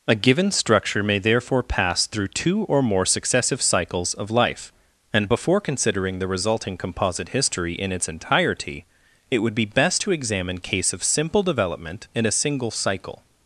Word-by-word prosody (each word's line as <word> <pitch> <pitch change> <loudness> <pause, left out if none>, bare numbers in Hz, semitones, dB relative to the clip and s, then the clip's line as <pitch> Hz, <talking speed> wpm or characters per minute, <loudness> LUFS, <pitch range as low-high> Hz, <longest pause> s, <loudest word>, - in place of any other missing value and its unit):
A 115 - +5
given 130 - +3
structure 105 - +2
may 100 0 +2
therefore 120 +4 +1
pass - - +1
through 100 -3 -4
two 185 - -1
or 145 -7 +2
more 95 -7 +1
successive - - +2
cycles 90 -1 +1
of 105 +1 -9
life, 120 0 0 0.4
and 105 -2 +2
before 165 - +2
considering 100 - -2
the 95 - -3
resulting 95 0 -2
composite 90 -1 -4
history 90 -10 0
in 95 +2 -4
its 90 -2 -2
entirety, 75 -2 -1 0.4
it - - +1
would 115 -2 -1
be 115 -1 0
best 135 - +2
to 205 - -1
examine 100 - -2
case 90 0 0
of 95 - -11
simple 165 +8 +2
development 95 - -3
in 115 -1 0
a 110 - +2
single 130 +1 0
cycle. - - -4
105 Hz, 170 wpm, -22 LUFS, 95-130 Hz, 0.4 s, A